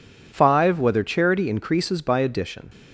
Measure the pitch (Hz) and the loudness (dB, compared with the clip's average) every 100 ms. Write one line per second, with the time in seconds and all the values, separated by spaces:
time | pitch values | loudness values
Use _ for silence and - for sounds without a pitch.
0 | - - - - 143 143 175 170 123 107 | -20 -20 -20 2 4 6 2 2 0 0
1 | 101 - 170 185 156 107 - 165 - 180 | -2 0 0 0 -2 -4 -2 -4 -2 -6
2 | 143 127 131 113 87 - 95 - - | -2 0 0 -4 -8 -10 -20 -20 -20